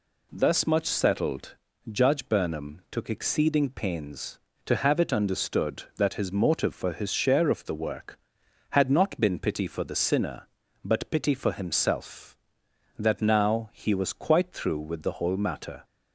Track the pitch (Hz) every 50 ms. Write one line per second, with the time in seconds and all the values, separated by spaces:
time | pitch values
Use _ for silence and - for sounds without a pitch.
0 | _ _ _ _ _ _ - 95 120 147 170 - - 160 160 160 - - - -
1 | - 110 95 - 85 76 69 67 - - - _ _ _ _ _ _ 117 107 107
2 | 123 135 151 135 - _ 110 101 90 85 82 76 71 73 76 87 _ _ - 120
3 | 113 - 113 - - - - 151 151 156 147 151 147 131 135 - - 95 87 80
4 | 73 71 71 - - - - _ _ _ _ _ _ - 123 101 - 139 151 156
5 | 175 - 135 107 104 95 92 - - - - 98 78 76 73 - - - _ -
6 | 101 98 - - 101 92 92 101 110 139 160 - - 87 - - - 90 85 -
7 | 107 98 - - - 135 131 151 170 151 110 - - - 80 78 80 76 67 -
8 | - - - _ _ _ _ _ _ _ _ _ _ _ - 143 139 127 139 160
9 | 190 196 - - 117 101 92 82 - 104 98 - 98 87 - - 85 76 76 -
10 | - - 147 135 101 73 64 53 - _ _ _ _ _ _ _ - 104 110 -
11 | - _ - 156 - 151 139 - - 113 92 - 95 87 - - - - 82 64
12 | - - - - - - - _ _ _ _ _ _ _ _ _ _ _ _ -
13 | 104 110 107 - 110 107 110 107 104 107 110 113 113 107 _ - - 110 101 92
14 | 95 - - _ - - 156 175 180 - - - - 92 80 76 78 78 82 80
15 | 76 92 87 - 87 87 95 98 101 90 76 - - - 71 65 - _ _ _
16 | _ _